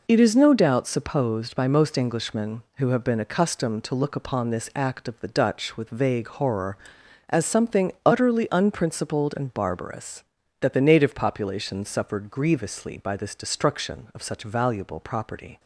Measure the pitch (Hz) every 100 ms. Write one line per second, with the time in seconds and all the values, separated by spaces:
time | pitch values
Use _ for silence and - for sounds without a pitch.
0 | - 226 233 233 294 240 165 123 - 147
1 | - 151 117 110 120 - 131 147 151 -
2 | 123 117 - 113 107 113 _ - 131 127
3 | 123 117 107 - 170 - 123 107 - 127
4 | 143 131 - 131 120 113 - - 135 -
5 | - - - - 117 - - - 110 113
6 | 135 120 110 - 139 104 95 98 - -
7 | - - - 165 160 220 226 202 185 -
8 | - 233 254 226 226 180 202 - 165 -
9 | 156 147 147 - 139 113 95 90 - -
10 | - - _ _ _ _ 131 131 139 160
11 | 139 - 107 - 101 98 - 98 104 -
12 | 104 104 104 - 156 151 98 - - -
13 | 95 98 104 - - - 147 - - 73
14 | 120 - - 98 110 117 123 107 92 80
15 | - 117 - 90 78 60